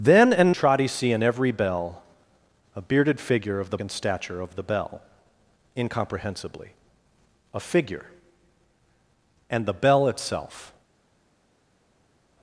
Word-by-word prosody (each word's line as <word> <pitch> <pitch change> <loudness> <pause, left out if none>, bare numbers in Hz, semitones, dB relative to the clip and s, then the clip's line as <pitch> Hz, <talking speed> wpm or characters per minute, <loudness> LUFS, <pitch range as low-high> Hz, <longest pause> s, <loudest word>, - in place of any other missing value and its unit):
Then 235 - +9
and 180 -2 +6
Trotty 135 -5 +3
see 125 -1 -1
in 110 -1 0
every 125 +2 +2
Bell 90 -5 -4 0.7
a 100 - -10
bearded 145 +8 +2
figure 105 -5 -1
of 95 -2 -7
the - - -4
and 100 - -8
stature 90 -1 -5
of 90 0 -12
the - - -7
Bell, - - -5 0.8
incomprehensibly, 120 -2 -6 0.8
a - - -7
figure - - -2 1.4
and 115 -2 -2
the 105 - -2
Bell 140 +8 +4
itself. - - -7
120 Hz, 115 wpm, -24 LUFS, 100-135 Hz, 1.4 s, Then